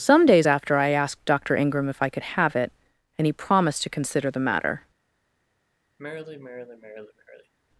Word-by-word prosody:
Some 300 Hz, +5 st, +7 dB
days 165 Hz, -, +6 dB
after 145 Hz, 0 st, +2 dB
I 140 Hz, +1 st, +2 dB
asked 145 Hz, -1 st, -2 dB
Doctor 145 Hz, -2 st, 0 dB
Ingram 140 Hz, 0 st, -1 dB
if 135 Hz, -, -10 dB
I 135 Hz, -, +1 dB
could 190 Hz, +8 st, -8 dB
have 155 Hz, -3 st, +2 dB
it, 125 Hz, 0 st, -2 dB, 0.5 s
and 155 Hz, -, -1 dB
he 150 Hz, -, +1 dB
promised 185 Hz, -6 st, 0 dB
to -, -, -5 dB
consider 140 Hz, -1 st, -4 dB
the 130 Hz, -, -7 dB
matter. 130 Hz, -, -2 dB
145 Hz, 145 wpm, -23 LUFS, 140-155 Hz, 0.5 s, Some